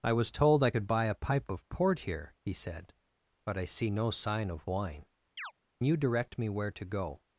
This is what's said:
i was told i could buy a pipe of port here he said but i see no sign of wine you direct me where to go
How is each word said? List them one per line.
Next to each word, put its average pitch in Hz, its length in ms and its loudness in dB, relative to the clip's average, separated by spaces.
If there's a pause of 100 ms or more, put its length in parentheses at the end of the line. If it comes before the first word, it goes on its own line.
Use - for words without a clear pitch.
i 117 100 4
was 117 180 2
told 151 320 6
i 120 80 4
could 113 180 0
buy 113 200 2
a 107 80 0
pipe - 340 -2
of - 200 -8
port 185 320 0
here 78 340 -6 (100)
he 101 80 -2
said 85 400 -6 (520)
but 98 140 -4
i 92 60 -2
see 110 260 -2
no 107 200 0
sign 107 400 -2
of 82 160 -8
wine 90 400 -4 (760)
you 147 120 4
direct 123 420 0
me 110 120 0
where 104 220 -2
to - 140 -10
go 92 360 -4 (160)